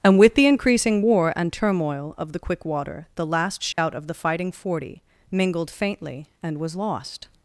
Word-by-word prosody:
And 195 -1 +8
with 220 +3 +9
the 280 -1 +7
increasing 240 -6 +4
war 190 -7 +4
and 170 0 -2
turmoil 155 -8 -2
of 155 - -8
the 175 - -7
quick 180 -1 -6
water 150 0 -6
the 170 -2 -3
last 165 +4 -1
shout 160 -1 -1
of 155 0 -10
the 170 - -7
Fighting 170 +3 -3
Forty 165 -5 -7 0.3
mingled 180 -4 -1
faintly 155 -8 -6
and 160 -3 -6
was 165 +2 -6
lost. 210 +2 -6
170 Hz, 185 wpm, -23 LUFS, 160-200 Hz, 0.3 s, with